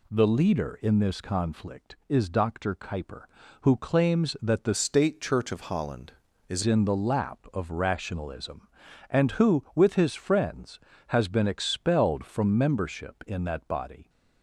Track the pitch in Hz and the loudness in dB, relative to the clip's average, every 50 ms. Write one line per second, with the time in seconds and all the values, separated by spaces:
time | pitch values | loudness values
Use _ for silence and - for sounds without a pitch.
0 | _ _ 107 107 110 107 113 123 165 208 208 123 80 - - - - 110 107 104 | _ _ 2 4 4 4 6 4 4 4 4 2 0 -4 -8 -4 0 2 4 4
1 | 104 98 90 - - - 101 92 87 82 78 - - 107 - - _ _ - _ | 4 2 0 -4 -6 -4 -2 -2 -2 -2 -6 -8 -14 -16 -16 -16 _ _ -20 _
2 | _ _ 147 131 107 85 85 113 104 113 - - - 107 92 _ - - - 95 | _ _ 0 0 0 0 0 0 0 0 -4 -6 -6 -6 -6 _ -8 -8 -6 -6
3 | 85 - 101 113 - _ _ - - - - _ - 139 127 - - - - 165 | -6 -8 -14 -18 -18 _ _ -20 -20 -20 -20 _ 2 2 2 2 0 0 2 2
4 | 170 170 170 170 165 143 - - - 107 113 107 _ 113 101 - - - - 139 | 2 2 2 0 0 -2 -4 -4 0 0 -2 0 _ -2 -2 -2 -4 2 2 2
5 | 147 156 - _ - - 135 123 120 - 92 87 - - 95 82 78 73 69 62 | 2 2 -2 _ -4 -2 -2 -2 -2 -4 -10 -10 -8 -6 -4 -4 -4 -6 -8 -12
6 | 64 - - _ _ _ _ _ _ _ 95 87 95 117 113 110 104 101 101 98 | -16 -18 -20 _ _ _ _ _ _ _ -6 -2 0 2 4 4 4 2 0 0
7 | 101 117 131 139 82 - - _ _ - - 95 87 82 82 82 92 92 92 87 | 0 -2 -2 -2 -4 -6 -10 _ _ -10 -8 -8 -8 -6 -4 0 0 0 0 -2
8 | - - 90 82 76 71 65 71 - - 76 - _ _ _ _ - - - - | -4 -8 -8 -8 -8 -10 -12 -12 -14 -16 -16 -20 _ _ _ _ -20 -20 -20 -20
9 | - _ - 135 139 127 - - 226 233 180 139 - - _ - 190 202 - 196 | -12 _ 0 2 2 2 2 2 4 4 4 2 0 -4 _ 4 4 4 4 2
10 | 175 139 - - - - 190 202 139 - - - - - - - _ _ - - | 0 0 -2 -8 -2 0 0 0 0 -2 -6 -12 -16 -18 -20 -20 _ _ -20 -20
11 | _ - - 120 110 90 95 113 104 101 95 - - - - - _ 160 175 160 | _ 0 0 0 0 2 0 2 2 2 0 -2 -4 -6 -6 -2 _ 0 2 4
12 | 117 87 76 64 - - - - 107 101 101 113 135 151 147 104 90 85 - - | 2 2 0 -4 -8 -8 -4 0 2 2 4 4 2 2 2 0 -2 -4 -6 -12
13 | 76 69 - _ - - 101 90 87 87 82 76 _ _ 87 71 64 67 - - | -14 -16 -16 _ -10 -8 -6 -4 -2 -4 -4 -6 _ _ -4 -4 -4 -8 -14 -20
14 | 80 _ _ _ _ _ _ _ | -20 _ _ _ _ _ _ _